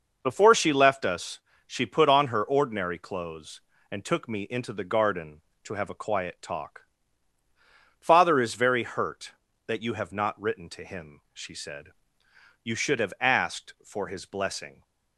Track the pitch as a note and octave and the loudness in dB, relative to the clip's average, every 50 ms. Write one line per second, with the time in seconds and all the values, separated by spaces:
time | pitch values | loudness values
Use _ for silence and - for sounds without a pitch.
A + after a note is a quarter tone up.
0 | _ _ _ _ _ C3 - - G3 A3 A3+ - - E3 C#3+ C3+ C#3 C3+ C3 - | _ _ _ _ _ -4 2 8 8 8 8 8 4 2 4 6 6 6 6 4
1 | - G2+ F2+ E2+ - - - - _ _ _ _ _ _ - - B2+ - - D#3+ | -2 -2 -2 -2 -6 -12 -14 -16 _ _ _ _ _ _ -4 -4 -4 -2 4 4
2 | D#3 C#3+ C#3 C#3 D3 B2 A#2 G#2+ G#2 - C#3 C#3+ C#3+ B2 G#2+ G#2+ F#2 F2 F2 E2+ | 6 6 6 4 4 2 0 -2 -2 2 0 0 0 0 -2 -4 -4 -4 -6 -8
3 | - - G2+ F#2 E2+ E2 D#2+ D#2+ D#2 - - - _ _ _ _ _ _ - G#2 | -10 -10 -8 -8 -8 -8 -10 -14 -16 -18 -20 -20 _ _ _ _ _ _ -12 -10
4 | - - E3+ E3+ - - A2 G2+ G2+ - B2 B2 A#2+ - A2 G2 G2 F2+ A#2 A2 | -4 -4 -4 -4 -4 -8 -8 -8 -8 -6 -8 -8 -8 -8 -10 -10 -6 -2 0 2
5 | G#2+ G#2 G2 F2 D#2+ D2+ D2+ D#2+ _ _ _ _ _ - A2 G2 G2+ F#2 F#2 _ | 2 2 0 -2 -10 -12 -18 -20 _ _ _ _ _ -10 -6 -6 -6 -8 -8 _
6 | - - G#2+ G2 F2+ F2 - _ - - F#2 D#2 D2+ - _ - _ _ _ _ | -6 -4 -2 -2 -2 -6 -10 _ -10 -10 -8 -8 -8 -12 _ -20 _ _ _ _
7 | _ _ _ _ _ _ _ _ _ _ _ _ _ _ _ _ _ _ _ _ | _ _ _ _ _ _ _ _ _ _ _ _ _ _ _ _ _ _ _ _
8 | _ - E3 F3 F3+ F3 D#3 C3 A#2+ A2 - - B2 B2+ B2+ A#2+ A2+ - - - | _ 6 6 6 8 6 4 2 2 0 0 0 2 2 2 0 -2 -4 -4 -4
9 | G#2 D#2+ - _ - - _ _ _ _ _ _ _ - A2+ A2+ A2 A#2 A2+ G#2+ | -4 -4 -6 _ -18 -20 _ _ _ _ _ _ _ -8 -6 -6 -4 -6 -4 -4
10 | G#2 F2 G2 G#2 G#2 G#2 - - G2 A2 A2+ - E2+ E2 - - F2+ - G2 F2+ | -6 -6 -4 -4 -4 -4 -4 -4 -4 -4 -4 -4 -10 -18 -16 -18 -16 -14 -14 -14
11 | D#2 D2+ D2 D2+ _ _ _ - - - D#2+ - - - D2 C#2+ D2 - _ _ | -14 -16 -20 _ _ _ _ -18 -18 -16 -14 -14 -14 -14 -14 -16 -18 -20 _ _
12 | _ _ _ _ _ _ _ - - - _ _ _ A#2 A2+ - - - C#3+ A#2 | _ _ _ _ _ _ _ -20 -20 -20 _ _ _ -8 -6 -4 0 0 0 0
13 | A2 F#2+ - _ B2 B2+ B2+ A2 F2+ E2+ - - _ - - _ _ - - G#2+ | 0 -4 -4 _ 2 2 2 2 2 -2 -6 -12 _ -18 -20 _ _ -12 -8 -8
14 | F#2+ F2 F#2+ F2 - _ - G2 G2 F#2+ - - - C#2+ C#2 C2+ _ _ _ _ | -8 -6 -8 -12 -12 _ -6 -4 -4 -4 -4 -8 -14 -16 -20 _ _ _ _ _
15 | _ _ _ | _ _ _